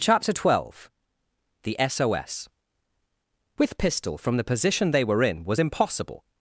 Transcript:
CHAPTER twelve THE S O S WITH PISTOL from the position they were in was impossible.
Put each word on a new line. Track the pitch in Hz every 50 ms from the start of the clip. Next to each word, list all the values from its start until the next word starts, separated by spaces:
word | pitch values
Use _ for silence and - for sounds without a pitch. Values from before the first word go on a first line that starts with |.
CHAPTER | - - 220 - - - 190
twelve | - - 175 127 90 64 57 - - - - _ _ _ _ _ _ _ _ _ _ _ _ _ _
THE | _ 107 110 -
S | 131 131 - -
O | 139 117 98
S | 76 65 - - - - - _ _ _ _ _ _ _ _ _ _ _ _ _ _ _ _ _ _ _ _ _ -
WITH | 294 - -
PISTOL | - - 175 - - - 92 76
from | - - 123 120
the | 123 113
position | - 127 113 135 196 196 - 208 170
they | 147 139 127
were | 104 104 107 131
in | 113 85 82 82
was | 92 107 127
impossible. | 165 156 - - 214 - - - - - - - _ _ _ _